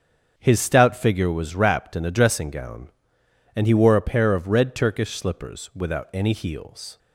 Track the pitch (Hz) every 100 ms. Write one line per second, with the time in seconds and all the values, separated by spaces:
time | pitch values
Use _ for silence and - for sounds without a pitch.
0 | _ _ _ _ - 113 - 131 123 -
1 | 117 92 90 82 80 87 107 82 - 87
2 | 82 92 117 - 76 71 62 57 62 _
3 | _ _ _ _ _ - 107 110 113 107
4 | - 123 110 95 92 110 131 - 117 -
5 | 113 - 95 82 64 - - 92 87 78
6 | - 95 104 110 92 73 - - - -
7 | _